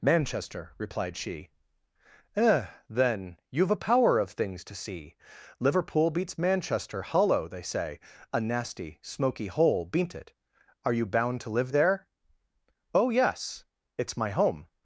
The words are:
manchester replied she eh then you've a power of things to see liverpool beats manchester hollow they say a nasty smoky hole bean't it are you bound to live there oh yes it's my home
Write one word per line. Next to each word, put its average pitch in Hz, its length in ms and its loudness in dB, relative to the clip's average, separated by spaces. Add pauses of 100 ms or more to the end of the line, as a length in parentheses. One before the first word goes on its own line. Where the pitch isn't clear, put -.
manchester 120 760 -2
replied 98 360 -4
she 80 360 -10 (840)
eh 202 300 4 (240)
then 110 480 0 (140)
you've 170 180 2
a 202 60 4
power 214 420 4
of 101 140 0
things 95 320 -4
to - 100 -14
see 87 420 -10 (440)
liverpool 156 500 2
beats 175 300 -4
manchester 165 640 -2
hollow 147 440 2
they 92 140 -10
say 82 380 -4 (340)
a 120 80 2
nasty 110 600 -4
smoky 131 420 -2
hole 101 400 2
bean't 90 300 -2
it - 180 -14 (500)
are 123 80 0
you 117 140 0
bound 117 360 0
to 117 100 -8
live 127 200 0
there 170 360 2 (880)
oh 233 160 4
yes - 520 0 (320)
it's - 220 -4
my 110 140 0
home 104 340 0 (200)